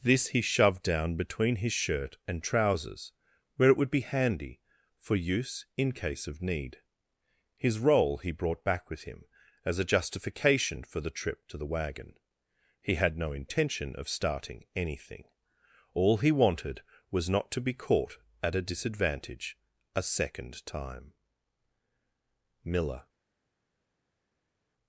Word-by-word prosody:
This 130 +1 +7
he 125 - +2
shoved 100 -3 +5
down 80 -1 0
between 110 +7 0
his 120 -2 -1
shirt 70 -1 -1
and 85 -2 -4
trousers 105 +1 0 0.4
where 130 - +8
it 135 - +9
would 140 -2 +1
be 145 - +3
handy 110 - -1 0.4
for 110 - -1
use 95 +7 -2
in 135 0 +2
case 75 - -5
of 75 +3 -10
need. 80 -9 -4 0.8
His 120 -4 +1
roll 115 - +5
he 90 +2 -5
brought 85 0 -3
back 90 -2 -1
with - - -9
him - - -14 0.4
as 85 - -1
a 95 - +1
justification 140 +8 +2
for - - -7
the - - -5
trip - - -6
to - - -11
the 75 - -7
wagon. 80 -2 -6 0.7
He - - +1
had 80 - +2
no 80 -2 -4
intention 70 - -2
of - - -8
starting - - -2
anything. 80 -6 -6 0.7
All 100 +6 +5
he 150 +7 +5
wanted 110 - +2 0.3
was 90 -2 0
not 100 +2 0
to 130 - -1
be 130 0 -1
caught 125 - 0 0.2
at 85 - -1
a 95 - +2
disadvantage 90 - -3 0.4
a - - +2
second 60 - +1
time. 65 -4 -10 1.5
Miller 85 -7 -2
90 Hz, 140 wpm, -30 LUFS, 80-120 Hz, 1.5 s, it